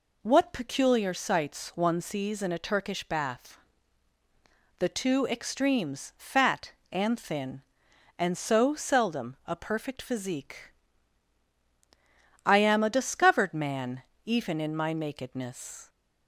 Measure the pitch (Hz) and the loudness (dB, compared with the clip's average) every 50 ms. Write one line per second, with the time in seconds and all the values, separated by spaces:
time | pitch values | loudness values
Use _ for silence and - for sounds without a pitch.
0 | _ _ _ _ _ 208 262 330 349 - - - 240 - - - 262 254 247 233 | _ _ _ _ _ 6 6 6 6 4 -8 -10 -8 -4 0 2 4 4 4 4
1 | 208 190 175 - - - 202 170 147 143 - - - - - 170 170 170 165 175 | 2 0 -4 -4 -2 2 2 2 2 0 -6 -12 -14 -10 -2 2 2 2 2 2
2 | - - - 202 196 208 214 196 202 180 170 170 - - 214 196 190 - 190 - | -2 -4 -4 -4 -2 -4 -4 -2 -2 -4 -4 -4 -2 0 -2 0 0 -2 -8 -8
3 | - _ 165 156 147 131 123 - - - - - _ _ _ _ _ _ _ _ | -6 _ -2 -2 -2 -4 -6 -10 -16 -20 -20 -20 _ _ _ _ _ _ _ _
4 | _ _ _ _ _ _ _ _ _ _ _ _ _ _ _ _ 180 175 - - | _ _ _ _ _ _ _ _ _ _ _ _ _ _ _ _ -2 -2 -2 -2
5 | - 254 262 269 262 - 233 240 - - - - 269 277 269 247 180 139 139 - | 0 2 2 2 2 0 -2 -4 -6 -10 -4 0 2 2 2 2 0 -2 -6 -8
6 | - - _ _ - - - 269 262 220 151 - - - _ _ _ _ - 180 | -12 -16 _ _ -18 0 2 4 4 4 2 -2 -8 -20 _ _ _ _ -2 -2
7 | 202 220 240 233 - - 160 147 131 131 131 139 _ _ _ _ _ _ _ _ | 0 0 0 -2 -4 -6 -4 -4 -4 -6 -8 -12 _ _ _ _ _ _ _ _
8 | _ _ _ - 175 175 180 - - - 226 220 240 277 302 294 - - 285 254 | _ _ _ -2 0 0 0 -2 0 2 4 4 4 4 0 -2 -2 2 2 2
9 | 226 190 151 143 117 120 131 _ _ - 170 - - - 214 220 - 269 254 - | 2 2 -2 -6 -8 -8 -12 _ _ -8 -8 -8 -4 -6 -6 -4 -4 -8 -12 -12
10 | - - 254 214 190 190 175 139 - _ - - - - _ _ _ _ _ _ | -8 -6 -6 -6 -4 -4 -6 -6 -8 _ -20 -20 -20 -20 _ _ _ _ _ _
11 | _ _ _ _ _ _ _ _ _ _ _ _ _ _ _ _ _ _ _ _ | _ _ _ _ _ _ _ _ _ _ _ _ _ _ _ _ _ _ _ _
12 | _ _ _ _ _ _ _ _ _ - 196 208 208 214 214 214 220 220 208 262 | _ _ _ _ _ _ _ _ _ 6 6 6 6 6 4 4 2 2 0 -2
13 | 254 - - - 359 370 359 - 202 175 - 156 151 143 139 135 127 123 127 131 | -2 -2 0 6 6 6 6 6 0 0 -2 -4 -2 -2 -2 -4 -4 -6 -8 -10
14 | - _ _ _ _ 214 233 240 226 - 160 156 156 151 156 156 156 160 160 160 | -12 _ _ _ _ -2 -2 -2 0 -2 -4 -2 -2 -4 -2 -2 -2 -2 -2 -4
15 | 156 147 143 - 131 127 _ 131 127 123 117 - - - - - - _ _ _ | -4 -6 -6 -8 -12 -8 _ -8 -8 -8 -10 -14 -16 -16 -16 -18 -20 _ _ _
16 | _ _ _ _ _ | _ _ _ _ _